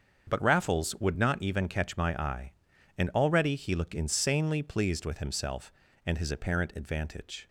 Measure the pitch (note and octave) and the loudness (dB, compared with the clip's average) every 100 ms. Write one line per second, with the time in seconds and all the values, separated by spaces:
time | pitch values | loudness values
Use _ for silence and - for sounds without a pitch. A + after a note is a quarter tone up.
0 | _ _ - F#2+ A#2 E3 - E2 D#2 - | _ _ -2 2 4 4 4 0 0 0
1 | F#2+ F2 A#2 - F#2+ G2 F#2 G#2 F2 - | 0 4 2 2 0 0 0 0 -2 0
2 | E2+ D#2 D2 B1+ C2 _ _ _ _ - | 0 0 -4 -4 -10 _ _ _ _ -2
3 | F2+ A#2 D3 E3 D3+ C#3 - F2 E2+ E2 | 0 2 4 4 2 -2 0 0 0 -2
4 | D#2+ - - D3 D#3 D3+ D3 A2 G2+ D#2+ | -2 0 2 2 2 -2 -2 0 0 0
5 | D#2 C#2 C#2+ - C#2+ C2 - _ _ _ | -4 -6 -4 -4 -4 -6 -10 _ _ _
6 | - D#2+ D#2+ C#2+ - F2 E2+ - C#2 D#2 | -2 -2 -2 -4 0 0 0 -6 -6 -4
7 | D#2 C#2+ - - - | -4 -8 -14 -16 -14